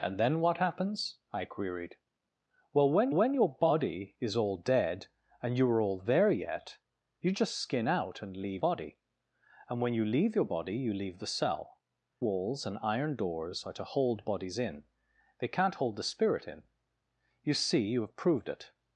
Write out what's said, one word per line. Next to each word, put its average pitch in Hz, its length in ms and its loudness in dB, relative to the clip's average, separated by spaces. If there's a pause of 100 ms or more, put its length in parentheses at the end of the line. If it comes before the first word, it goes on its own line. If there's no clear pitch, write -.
"And 95 160 -2
then 135 200 4
what 165 180 2
happens?" 190 600 -2 (120)
I 92 140 -4
queried. 90 520 -6 (760)
"Well, 143 160 6
when 202 220 4
when 220 220 4
your 214 200 2
body 127 680 0
is 110 180 -2
all 101 180 0
dead, 92 520 0 (340)
and 123 160 -2
you 127 140 6
are 113 100 4
all 98 180 0
there 139 320 4
yet, 85 460 -4 (440)
you 175 100 2
just - 260 -2
skin 117 300 -2
out 131 340 -2
and 95 160 -8
leave 95 260 -2
body. 87 400 -2 (720)
And 120 100 -2
when 120 140 2
you 110 100 2
leave 151 320 2
your 190 100 4
body 90 300 -2
you 120 200 -2
leave 95 240 -4
the 104 80 -8
cell. 80 540 -4 (420)
Walls 104 440 -2
and 101 160 -6
iron 127 320 -2
doors 87 500 -4
are 92 100 -8
to 95 100 -8
hold 123 400 0
bodies 95 340 -4
in. 85 240 -6 (560)
They 123 80 -4
can't 185 280 0
hold 117 200 -2
the 104 80 -8
spirit - 460 -2
in. 78 160 -14 (800)
You 147 80 0
see, 139 300 2
you 117 180 0
have 104 160 -8
proved 147 320 2
it. - 240 -10 (240)